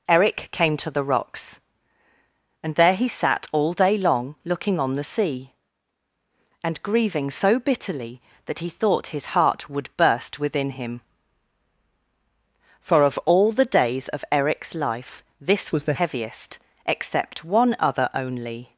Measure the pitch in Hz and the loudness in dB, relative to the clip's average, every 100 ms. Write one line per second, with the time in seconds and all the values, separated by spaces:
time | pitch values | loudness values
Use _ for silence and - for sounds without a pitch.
0 | - 170 202 - - - 165 151 160 143 | 4 4 4 0 -14 0 0 0 -2 -4
1 | 139 127 - - - - _ _ _ _ | 0 0 0 -12 -12 -14 _ _ _ _
2 | _ _ _ _ _ _ 160 151 170 190 | _ _ _ _ _ _ -6 4 4 4
3 | 240 - 143 - - 151 151 175 190 214 | 0 0 0 0 -2 0 0 2 2 4
4 | 185 123 127 151 170 175 - 180 135 135 | 2 0 -2 -10 -6 -4 -2 0 0 -2
5 | 147 - 190 131 131 _ _ _ _ _ | -2 -2 -2 -4 -10 _ _ _ _ _
6 | _ _ _ _ _ _ 165 160 202 226 | _ _ _ _ _ _ -8 -6 -2 0
7 | 220 160 139 - 196 247 285 254 - 151 | 0 -2 -2 0 2 2 0 -2 -4 -6
8 | 117 127 _ _ - 151 170 - 214 147 | -8 -12 _ _ -10 -6 -6 -2 2 2
9 | - 147 - 185 151 - - 143 127 - | 0 -8 -2 2 2 0 -6 -8 -8 2
10 | 160 120 - - 147 143 139 123 120 120 | 2 2 -4 -4 -2 -2 -4 -6 -8 -10
11 | _ _ _ _ _ _ _ _ _ _ | _ _ _ _ _ _ _ _ _ _
12 | _ _ _ _ _ _ _ _ - 160 | _ _ _ _ _ _ _ _ 2 4
13 | 143 - - 180 208 220 262 175 123 127 | 6 2 2 4 4 2 4 4 2 -2
14 | - - - 147 143 - - 165 139 117 | -4 -8 0 0 2 -2 -6 -4 -4 -4
15 | - - _ _ 143 202 - 151 - 139 | -10 -20 _ _ 0 0 0 -2 0 0
16 | 170 120 110 - - - _ _ - - | -2 -2 -6 -6 -6 -8 _ _ -6 -4
17 | - 143 - - 160 208 247 220 147 135 | -2 -2 -4 -12 0 2 2 2 0 0
18 | 127 135 131 123 120 117 123 | -2 -2 -6 -6 -8 -10 -12